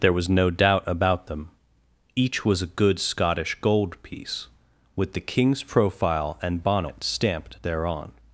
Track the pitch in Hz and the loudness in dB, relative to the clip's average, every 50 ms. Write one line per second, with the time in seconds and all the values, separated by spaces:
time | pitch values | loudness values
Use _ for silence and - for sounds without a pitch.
0 | - 95 87 90 87 90 92 92 92 90 85 87 98 98 98 95 - - 90 85 | 4 4 2 2 2 2 2 4 4 2 2 4 4 4 4 2 0 -4 -2 0
1 | 95 92 92 87 - - 78 76 76 82 _ _ _ _ _ _ _ _ _ _ | 2 0 0 0 -4 -10 -10 -10 -10 -14 _ _ _ _ _ _ _ _ _ _
2 | _ _ _ 127 127 127 - - - 110 98 87 92 85 - - 104 101 95 90 | _ _ _ -2 -2 0 -2 0 2 2 2 2 0 -6 0 2 2 2 4 2
3 | - - - - 92 85 85 85 78 - - - - 107 107 107 101 87 - _ | -2 -6 -2 0 0 0 0 -2 -4 -6 -8 -2 0 2 2 2 0 -2 -6 _
4 | - - - - - - - - - - _ _ _ _ _ _ _ _ _ - | -16 -16 -16 -14 -12 -12 -12 -12 -14 -18 _ _ _ _ _ _ _ _ _ -4
5 | 95 90 - 87 - - - 123 123 131 139 135 - - - 123 107 98 - - | -4 -2 -4 -8 -8 -2 0 2 2 2 2 0 -6 0 2 2 2 2 0 -2
6 | 98 85 80 78 76 76 76 - - 87 87 85 82 98 101 98 85 71 - - | -2 0 0 0 -2 -4 -6 -6 -4 -2 -2 0 0 0 0 0 -2 -4 -8 -8
7 | - - - - - 104 87 78 76 - - - - 87 82 80 82 85 82 76 | -8 -6 -4 -2 -2 -2 -2 -4 -8 -14 -20 -8 -6 -4 -2 -2 -2 -2 -4 -4
8 | - - - - _ _ | -8 -14 -18 -20 _ _